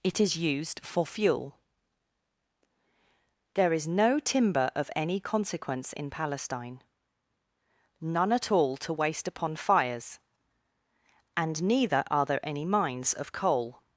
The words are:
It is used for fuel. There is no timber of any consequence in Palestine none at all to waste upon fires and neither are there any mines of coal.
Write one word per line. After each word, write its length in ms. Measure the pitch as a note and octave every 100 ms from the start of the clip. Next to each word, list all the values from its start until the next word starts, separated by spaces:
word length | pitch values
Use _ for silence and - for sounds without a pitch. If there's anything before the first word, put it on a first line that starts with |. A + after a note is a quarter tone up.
It 160 | F#3+ -
is 180 | G3+ E3
used 420 | E3 C#3 D#3+ -
for 220 | - -
fuel. 520 | D#3+ - G#3 B2 C3+ _ _ _ _ _ _ _ _ _ _ _ _ _ _ _ _ _ _ _ _
There 200 | - F3+
is 140 | D#3+ D#3
no 320 | F3+ A3+ D4
timber 520 | - C4 A3 C#3+ B2+
of 140 | - C#3+
any 240 | - D#3+ F#3+
consequence 720 | - G#3+ G3+ E3+ - C3 C3
in 180 | - C#3+
Palestine 720 | - D#3 C#3 - B2+ A#2+ B2+ _ _ _ _ _ _ _ _ _ _ _ _
none 300 | D#3+ E3 F#3+
at 180 | A#3+ -
all 280 | G3 C#3 C3+
to 160 | -
waste 340 | D#3 D3+ D#3 -
upon 300 | - D#3+ D#3
fires 640 | - F#3+ B2+ A#2+ - - _ _ _ _ _ _ _ _ _ _ _ -
and 260 | D#3+ D#3
neither 420 | F#3 B3+ A#3 C#3 -
are 160 | D3 C#3
there 180 | C#3
any 200 | - C#3+
mines 500 | D#3+ G#3 D#3 B2+ C3
of 180 | - -
coal. 480 | - F#3+ C3+ A#2 - _